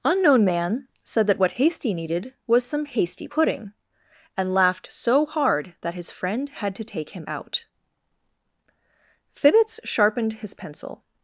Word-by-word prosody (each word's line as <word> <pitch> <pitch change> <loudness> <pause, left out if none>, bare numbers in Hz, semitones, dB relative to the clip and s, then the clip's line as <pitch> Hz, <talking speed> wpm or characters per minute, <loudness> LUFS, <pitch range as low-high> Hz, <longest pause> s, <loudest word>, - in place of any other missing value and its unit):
Unknown 315 - +5
man 185 +8 0 0.2
said 220 -2 +1
that 200 - +3
what 185 -2 +2
Hasty 275 - +1
needed 170 +8 -4
was 240 +1 +5
some 295 +3 -1
hasty 180 -11 -3
pudding, 260 -10 -1 0.6
and 185 -1 -1
laughed 185 -1 +3
so 275 +6 +2
hard 260 - 0
that 170 0 -5
his 175 -2 -4
friend 225 +10 -3
had 205 -8 -5
to 220 - -4
take 180 -9 -6
him 175 -4 -10
out. 475 - -4 1.7
Thibbets 440 +10 +4
sharpened 220 +1 +2
his 215 -2 -6
pencil. 150 - -7
215 Hz, 145 wpm, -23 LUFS, 185-280 Hz, 1.7 s, Unknown